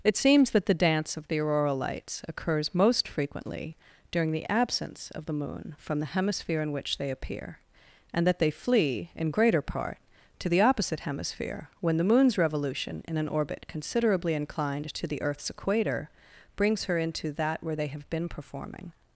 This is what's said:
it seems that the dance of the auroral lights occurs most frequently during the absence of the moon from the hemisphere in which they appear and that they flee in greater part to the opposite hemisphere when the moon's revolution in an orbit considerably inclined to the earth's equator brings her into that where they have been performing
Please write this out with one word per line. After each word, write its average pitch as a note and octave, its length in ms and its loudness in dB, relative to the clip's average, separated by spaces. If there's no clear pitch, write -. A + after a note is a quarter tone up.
it G#3 140 2
seems C#4 320 8
that G3+ 160 4
the G3 80 4
dance D#3 420 2
of D3+ 120 -12
the D#3+ 120 -2
auroral D3 380 2
lights - 500 -6
occurs D#3 460 -2
most G#3+ 340 4
frequently - 680 -4
during E3 200 2
the D#3 180 -4
absence - 640 -2
of D3+ 120 -8
the E3 80 -4
moon D3 440 -6
from D3+ 220 -4
the D3 80 -2
hemisphere F#3 540 -2
in D3+ 100 -2
which - 260 -4
they C#3+ 140 -4
appear - 480 -8
and E3+ 140 2
that F3+ 140 4
they D#3 100 4
flee D#3+ 680 0
in D#3+ 140 -2
greater G3+ 320 4
part - 380 -6
to F3+ 100 -4
the F3 120 4
opposite A3 400 2
hemisphere - 680 -6
when E3 160 2
the E3 60 2
moon's A#3+ 320 6
revolution D#3 720 -2
in E3 100 -4
an D#3 100 0
orbit D3+ 400 -2
considerably F3+ 680 0
inclined D3 600 -4
to - 100 -4
the D3 160 -6
earth's - 300 -4
equator E3 580 -2
brings G#3 300 2
her F3 120 0
into E3 360 -2
that D#3 300 -2
where D#3+ 120 -4
they D3+ 120 -2
have C#3+ 220 -10
been E3 180 -2
performing D3 680 -10